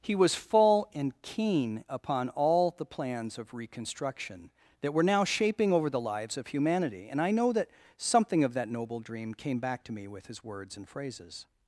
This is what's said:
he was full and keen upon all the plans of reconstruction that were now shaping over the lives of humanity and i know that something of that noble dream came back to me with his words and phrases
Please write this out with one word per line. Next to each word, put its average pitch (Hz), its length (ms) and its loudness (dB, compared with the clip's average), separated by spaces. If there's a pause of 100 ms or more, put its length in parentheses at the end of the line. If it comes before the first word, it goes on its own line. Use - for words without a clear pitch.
he 202 140 -2
was 185 180 6
full 214 600 4
and 139 280 -2
keen 139 680 0
upon 127 420 -4
all 165 440 2
the 156 120 -8
plans 123 520 -6
of 110 160 -12
reconstruction 113 960 -8 (320)
that 143 140 -2
were 160 80 6
now 202 200 4
shaping 208 480 2
over 156 200 4
the 131 100 -2
lives 110 360 -6
of 127 100 -8
humanity 143 600 0
and 135 140 -4
i 175 80 2
know 233 240 2
that 220 160 0 (280)
something 202 460 4
of 120 120 0
that 120 120 0
noble 117 320 -6
dream 113 360 -8
came 127 240 -6
back 127 240 -4
to - 80 -12
me 101 160 -8
with 98 180 -14
his - 180 -14
words 98 360 -12
and 98 100 -14
phrases 113 640 -12 (180)